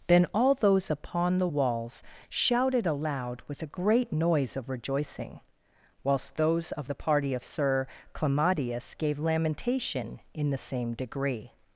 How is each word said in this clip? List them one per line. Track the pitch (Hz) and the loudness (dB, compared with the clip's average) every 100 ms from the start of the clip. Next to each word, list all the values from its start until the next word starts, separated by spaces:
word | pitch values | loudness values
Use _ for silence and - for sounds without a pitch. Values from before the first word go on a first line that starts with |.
| - | 6
Then | 175 180 | 6 6
all | 208 262 | 4 4
those | 277 202 190 - | 4 4 4 2
upon | 151 - 175 175 185 | -4 -2 -2 2 2
the | 180 | 0
walls | 147 131 117 117 - - - - | 2 0 0 -4 -10 -18 -20 -10
shouted | - - 240 262 254 185 | -2 0 2 2 2 0
aloud | 143 156 139 123 123 - | 0 -2 -2 -4 -8 -8
with | 143 | -8
a | 151 | -6
great | - 190 233 247 | -2 2 2 2
noise | 156 165 160 131 135 | 0 2 2 2 -4
of | 123 | -6
rejoicing, | 127 - 135 147 - - - _ _ _ _ _ _ | -6 -2 -2 -2 -8 -10 -12 _ _ _ _ _ _
whilst | 135 139 - - | 0 0 -2 0
those | 160 165 160 | 2 2 -2
of | - 135 | -6 -6
the | |
party | 135 - 147 139 | -4 2 2 2
of | 123 | -4
Sir | - - 139 135 131 - - | -4 -2 0 0 -2 -10 -14
Clamadius | - 147 139 165 165 120 120 - | -2 0 2 2 0 -2 -4 -8
gave | - 151 147 | -4 -2 0
lamentation | 160 160 160 151 - 262 - 127 120 123 - | 0 0 0 -2 -2 -2 -2 -6 -6 -12 -12
in | 156 147 | -4 -2
the | 135 | -2
same | - 127 117 | -4 -4 -4
degree. | 117 127 139 139 120 131 _ _ | -4 -6 -2 -2 -4 -8 _ _